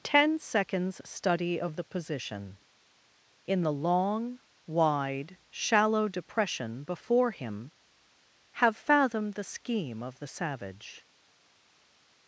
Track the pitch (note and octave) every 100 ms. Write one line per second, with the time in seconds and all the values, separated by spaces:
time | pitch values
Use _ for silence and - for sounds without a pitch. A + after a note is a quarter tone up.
0 | - C#4+ D4+ D#4+ - G#3+ F#3+ F#3 F#3 -
1 | - - F#3+ E3+ F3 F3 F3 D#3 D#3+ F3+
2 | D#3 C#3+ - G2+ G2+ G2 _ _ _ _
3 | _ _ _ _ - F#3+ E3 C#3+ E3 F3+
4 | G3 G#3+ A#3+ B3 _ _ - D#3+ D#3+ D3
5 | C3+ C3+ D3 F#3 _ - - G#3+ G#3+ A3
6 | G#3+ F#3 - - G3+ - A#2 A#2+ D3 F3
7 | - A#3+ B3 - A#2 G#2 B2+ _ _ _
8 | _ _ _ _ _ - A#3 G#3+ - D4
9 | C4 A3 G#3+ G3+ G3 - - A#3 C#3+ A2
10 | B2 B2 C#3+ - E3 C3 G2 G2 - -
11 | _ _ _ _ _ _ _ _ _ _
12 | _ _